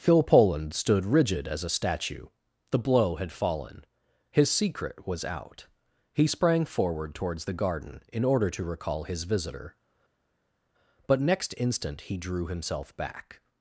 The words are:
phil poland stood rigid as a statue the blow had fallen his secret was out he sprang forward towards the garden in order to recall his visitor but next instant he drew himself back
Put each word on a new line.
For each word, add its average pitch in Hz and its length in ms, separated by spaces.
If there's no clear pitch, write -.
phil 170 220
poland 85 500
stood 98 320
rigid 107 420
as 78 160
a 87 60
statue - 560
the 135 80
blow 110 380
had 85 140
fallen 78 540
his 147 180
secret - 560
was 90 180
out - 440
he 151 140
sprang 165 400
forward 80 480
towards 85 320
the 90 160
garden 90 420
in 117 100
order 127 260
to 95 140
recall 82 400
his 85 220
visitor 90 500
but 135 140
next 175 360
instant 113 540
he 98 60
drew 87 300
himself 82 500
back - 420